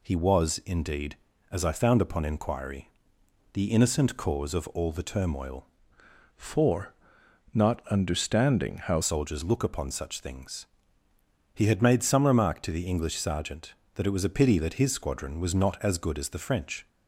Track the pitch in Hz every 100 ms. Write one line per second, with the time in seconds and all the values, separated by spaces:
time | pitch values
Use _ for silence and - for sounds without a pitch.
0 | - 90 90 95 80 - - 85 78 73
1 | 71 - _ _ _ 92 82 - 117 120
2 | - - 76 78 - 67 67 69 - _
3 | _ _ _ _ _ 98 101 113 120 -
4 | 127 - 82 71 73 85 - 87 82 78
5 | - 104 92 69 65 65 _ _ _ _
6 | - - _ _ - - 147 87 - _
7 | _ _ _ _ _ - 107 127 - 101
8 | 90 85 - - 139 113 65 90 - 82
9 | - 78 73 76 85 117 101 - 69 -
10 | - - - 65 65 - - _ _ _
11 | _ _ _ _ _ - 104 101 120 123
12 | - 139 143 123 98 - - 80 90 90
13 | 80 - 101 76 78 78 - _ _ -
14 | 101 98 92 - 131 92 78 - 135 -
15 | 73 65 69 78 90 92 95 - 104 85
16 | 82 73 69 80 - 127 71 - - _